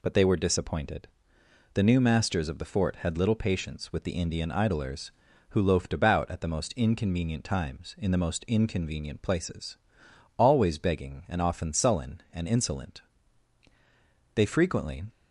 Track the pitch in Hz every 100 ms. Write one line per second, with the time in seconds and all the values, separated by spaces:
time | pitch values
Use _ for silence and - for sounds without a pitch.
0 | 90 98 95 90 90 - - 80 69 76
1 | - _ _ _ _ _ _ - 101 131
2 | 123 113 107 90 78 76 - 101 87 -
3 | 87 82 95 110 101 92 - 67 - 82
4 | - - 85 80 82 92 107 78 67 69
5 | - _ _ _ _ 107 95 92 - 78
6 | 110 92 65 90 82 80 - - 110 113
7 | 101 87 82 78 - 95 73 64 - -
8 | 98 90 85 - - 110 110 101 80 78
9 | 73 67 - 87 - - - - _ _
10 | - - _ - 123 147 92 76 92 76
11 | 69 69 - 87 87 87 82 73 127 92
12 | 65 78 _ 82 85 120 - 69 - -
13 | _ _ _ _ _ _ _ _ _ _
14 | _ _ _ - 104 - 185 113 71 69
15 | 104 _ _